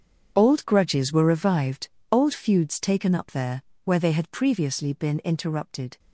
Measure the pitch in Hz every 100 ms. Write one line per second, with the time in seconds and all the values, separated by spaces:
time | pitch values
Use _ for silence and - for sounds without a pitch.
0 | _ _ _ - 226 302 - 202 180 143
1 | 135 156 160 165 196 175 135 131 - _
2 | _ 233 294 - - 190 156 - - 196
3 | 190 180 - 139 123 127 _ - - 175
4 | 170 156 160 - 269 220 143 - 143 139
5 | 151 147 - 165 165 151 - - 127 -
6 | _